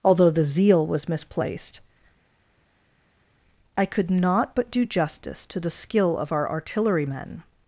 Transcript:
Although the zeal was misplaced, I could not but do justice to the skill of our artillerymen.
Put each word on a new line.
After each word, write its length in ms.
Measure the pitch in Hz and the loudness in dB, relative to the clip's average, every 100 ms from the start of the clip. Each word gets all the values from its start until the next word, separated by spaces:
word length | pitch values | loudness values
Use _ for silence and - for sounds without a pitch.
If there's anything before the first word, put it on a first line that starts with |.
Although 280 | 196 180 175 | 4 6 6
the 120 | 156 | 4
zeal 420 | 147 143 202 175 | 0 4 6 4
was 240 | 156 160 - | 4 -4 -4
misplaced, 680 | 160 - - - - - - _ _ _ _ _ _ _ _ _ _ _ _ _ _ _ _ _ _ _ - | -6 -6 -4 -4 -6 -12 -16 _ _ _ _ _ _ _ _ _ _ _ _ _ _ _ _ _ _ _ -4
I 80 | 196 | -2
could 240 | - 175 | -2 0
not 460 | 180 180 190 - - | 2 2 2 0 -4
but 160 | 240 | -2
do 120 | 247 | -2
justice 640 | 233 180 147 - - - - | -2 0 -2 -4 -12 -12 -10
to 140 | 180 | -6
the 100 | 170 | -6
skill 460 | - - 220 185 160 | -8 -2 0 2 0
of 160 | 147 | -4
our 160 | 151 147 | -4 -2
artillerymen. 920 | 160 - - 220 170 143 135 - 170 - _ | -6 -6 -2 0 0 -2 -8 -12 -16 -18 _